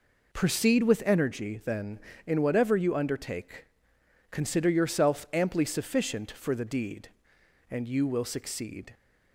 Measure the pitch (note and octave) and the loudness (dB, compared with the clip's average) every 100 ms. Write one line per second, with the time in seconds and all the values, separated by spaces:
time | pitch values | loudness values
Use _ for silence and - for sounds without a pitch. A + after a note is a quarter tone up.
0 | _ _ _ - F#3 - A3+ A#3 A#3 G#3+ | _ _ _ -2 0 4 4 4 4 4
1 | F#3+ F#3+ C3+ - G#2 G#2+ - G#2+ G2+ A2 | 4 4 2 -2 -6 -6 -4 -4 -4 -10
2 | - - - D#3 D3 F#3 A3+ G3+ F3+ C#3+ | -14 -16 -2 2 4 4 4 4 2 0
3 | C#3+ C3+ - F2+ - - - _ _ _ | -2 -2 -4 -8 -8 -20 -20 _ _ _
4 | _ _ _ - D3 E3+ E3+ E3 E3 - | _ _ _ -6 -2 2 2 2 0 4
5 | D3 C#3+ - E3 F#3 E3+ D3 - - C4 | 4 2 -4 -2 0 0 0 -2 -2 -2
6 | - A2 G#2+ - - B2 A2+ C3 G#2 G#2 | -2 -6 -8 -8 -4 -4 -2 -4 -4 -8
7 | - _ _ _ _ _ _ B2 A#2+ C3 | -16 _ _ _ _ _ _ -8 -4 -2
8 | C#3 B2 A#2+ C3 - - A2 - - - | 0 0 -2 -6 -8 -8 -8 -10 -16 -20
9 | _ _ _ | _ _ _